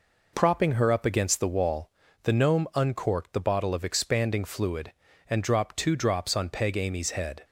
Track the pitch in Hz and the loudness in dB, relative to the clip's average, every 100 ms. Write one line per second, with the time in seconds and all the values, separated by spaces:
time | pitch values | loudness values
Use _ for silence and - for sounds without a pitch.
0 | _ _ _ - 170 175 170 120 117 117 | _ _ _ 2 2 4 0 2 2 4
1 | 117 104 98 - 95 92 87 78 82 _ | 2 0 0 0 0 0 0 -2 -8 _
2 | _ _ - 117 139 160 160 139 135 127 | _ _ -2 2 4 2 0 0 -2 -2
3 | - 92 - 101 95 98 98 90 90 - | -2 -2 -2 -2 0 0 0 -2 -2 -4
4 | - 117 113 107 92 - 101 82 76 _ | 0 0 0 -2 -4 -2 -2 -2 -8 _
5 | _ _ _ 117 101 113 107 - 165 156 | _ _ _ -2 2 0 0 -2 -2 2
6 | 117 90 - 107 90 - 107 101 95 90 | 2 0 -2 -2 -2 -2 -2 0 -2 -4
7 | 87 - 80 69 - | -4 -4 -6 -10 -18